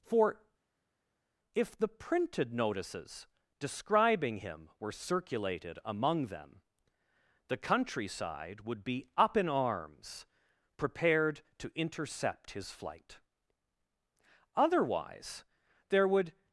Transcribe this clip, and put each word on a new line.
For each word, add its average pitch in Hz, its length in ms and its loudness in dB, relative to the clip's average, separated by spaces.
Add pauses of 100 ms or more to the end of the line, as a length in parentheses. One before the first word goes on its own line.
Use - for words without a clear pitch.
For, 220 420 2 (1120)
if 220 220 0
the 220 120 0
printed 302 640 -2
notices 101 720 -2 (320)
describing 180 800 2
him 80 340 -10 (100)
were 107 120 -4
circulated 101 920 -4
among 131 420 0
them, 80 360 -14 (840)
the 135 100 -2
countryside 101 1040 -2
would 107 220 -8
be 127 320 -6
up 214 220 4
in 185 100 2
arms, 101 760 -2 (520)
prepared 156 640 2 (180)
to - 160 -8
intercept 156 760 -4
his 95 200 -10
flight. - 480 -14 (1400)
Otherwise, 220 880 2 (460)
there 196 180 6
would 190 260 2 (180)